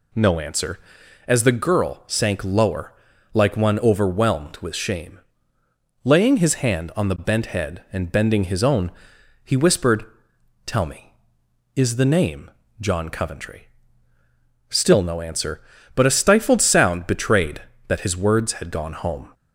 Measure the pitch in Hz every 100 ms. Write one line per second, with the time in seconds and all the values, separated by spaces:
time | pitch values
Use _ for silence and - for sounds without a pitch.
0 | _ 113 104 82 76 - - 98 - -
1 | - - - 123 120 117 160 175 85 -
2 | - - 110 98 95 98 107 76 - _
3 | _ _ _ 107 101 107 107 104 120 101
4 | 101 90 113 80 73 - 85 - - 90
5 | 76 95 _ _ _ _ _ _ _ _
6 | 123 156 233 269 165 - 127 85 82 -
7 | 101 90 90 110 110 95 76 90 _ 95
8 | 87 104 110 107 90 92 123 127 87 -
9 | - _ _ _ - 131 170 - 127 110
10 | - _ _ _ _ _ - 113 80 -
11 | - _ _ _ _ _ _ - 127 117
12 | 135 165 120 71 76 _ _ - 98 87
13 | 80 - 80 71 - - - _ _ _
14 | _ _ _ _ _ _ _ - - 120
15 | 87 85 82 78 76 76 - - - -
16 | 131 - - 214 - 247 - 160 104 87
17 | 87 98 - 107 78 - - _ - 175
18 | 98 90 101 110 113 - 85 82 78 78
19 | 90 73 - _ _